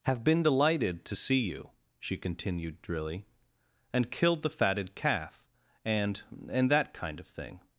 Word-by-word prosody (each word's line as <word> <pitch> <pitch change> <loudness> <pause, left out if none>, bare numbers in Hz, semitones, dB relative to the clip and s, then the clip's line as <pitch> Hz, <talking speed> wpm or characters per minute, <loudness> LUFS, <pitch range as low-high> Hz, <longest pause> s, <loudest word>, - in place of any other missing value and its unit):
"Have 130 -3 0
been 160 +4 +5
delighted 145 - +3
to 100 - -4
see 130 +6 +3
you" 95 -9 -5 0.3
she - - -4
continued 85 -3 -5
drily, 80 +3 -6 0.7
"and 125 -1 +1
killed 170 -2 +2
the 155 - +1
fatted 100 -9 0
calf, - - -1 0.4
and 105 -2 0 0.3
and 130 +2 +2
that 150 +1 +4
kind 80 -4 -7
of - - -16
thing. - - -12
110 Hz, 155 wpm, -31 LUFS, 90-145 Hz, 0.7 s, been